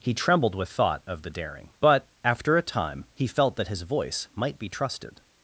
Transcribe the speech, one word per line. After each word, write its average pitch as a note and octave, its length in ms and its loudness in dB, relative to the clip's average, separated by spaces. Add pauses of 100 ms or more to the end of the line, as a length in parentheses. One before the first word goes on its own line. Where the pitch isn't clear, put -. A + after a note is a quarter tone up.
He A#2+ 140 0
trembled C3+ 400 2
with F#2+ 120 -2
thought E2 380 0
of F2 160 -8
the E2 80 -10
daring; D2+ 400 -10 (120)
but, C#3+ 260 6 (160)
after B2 320 2
a E3+ 60 4
time, D2 420 -4 (100)
he C3 140 -2
felt C#3 300 2
that G2+ 100 -2
his F#2 140 -6
voice B2+ 520 -4
might C3+ 240 -4
be G2+ 120 -8
trusted. - 500 -8 (240)